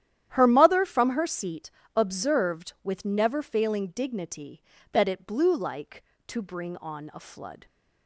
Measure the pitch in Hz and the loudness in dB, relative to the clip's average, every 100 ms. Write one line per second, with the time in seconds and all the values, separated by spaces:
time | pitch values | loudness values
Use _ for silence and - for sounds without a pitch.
0 | _ _ _ - 247 247 320 370 381 - | _ _ _ 4 6 8 8 6 0 0
1 | 247 262 320 - 185 165 - _ _ 226 | 0 0 -4 -4 -8 -8 -14 _ _ -2
2 | 208 185 254 294 180 165 - _ 190 190 | -2 -2 0 0 0 -4 -12 _ -8 -6
3 | 202 202 226 294 277 220 220 208 190 170 | -4 0 0 -2 -4 -2 0 -2 -4 -6
4 | 269 226 165 - 143 156 _ _ _ 226 | -6 -6 -8 -12 -14 -18 _ _ _ 0
5 | 190 185 - 220 349 262 165 131 147 - | 0 -2 -6 0 2 2 -4 -8 -14 -20
6 | _ _ - 240 190 180 175 175 160 151 | _ _ -10 -10 -8 -8 -8 -8 -10 -10
7 | 151 170 - - 104 - - _ _ _ | -12 -16 -18 -14 -14 -14 -20 _ _ _